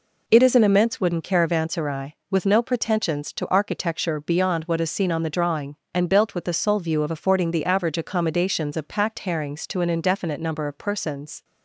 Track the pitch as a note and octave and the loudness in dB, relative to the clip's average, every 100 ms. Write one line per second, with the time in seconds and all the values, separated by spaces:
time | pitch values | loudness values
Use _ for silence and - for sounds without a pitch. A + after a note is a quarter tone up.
0 | _ _ _ A#3 B3+ A#3+ G#3+ G3 A3+ - | _ _ _ 6 8 6 6 6 2 0
1 | F3 E3+ - F#3 E3 E3 D#3+ - D3+ C3+ | 0 0 0 0 2 0 -2 -4 -4 -4
2 | C#3 _ _ F#3+ G3 G#3 A#3 B3 - A3 | -8 _ _ 0 4 2 2 -4 0 -2
3 | - D3 D3 - F#3+ F#3+ - F3 F3 D#3+ | 0 -2 -4 -8 0 0 0 -4 -4 -4
4 | - D3+ D3+ E3+ F#3 E3+ D#3 E3 E3 - | -4 -4 0 0 2 -2 -2 -2 -2 -2
5 | F#3 E3 D#3+ F3 F3 D#3 C#3+ D3 _ F3+ | -2 0 -2 0 0 -2 -6 -12 _ -2
6 | F3 F#3+ A3 F3 F3 E3 - G#3 E3 D#3 | 2 2 2 -2 -4 -2 0 0 0 0
7 | D3+ D#3+ F#3 F#3+ E3+ E3 - F#3+ E3+ D#3+ | 0 -2 0 0 2 0 0 0 -2 -4
8 | - F3+ E3 E3 F#3+ - D3 D#3+ - - | -4 -2 0 0 -2 -2 -4 -4 -6 -4
9 | G#3+ - F#3+ E3 D3 D3 - F#3 F3 E3 | -4 -4 -4 -4 -4 -8 -6 -2 0 0
10 | E3+ G3 E3 D3+ E3 D#3 D3 - - G3+ | 0 -2 -2 -4 -4 -4 -6 -4 -6 -4
11 | E3 C#3+ D3+ - _ _ | -6 -6 -10 -16 _ _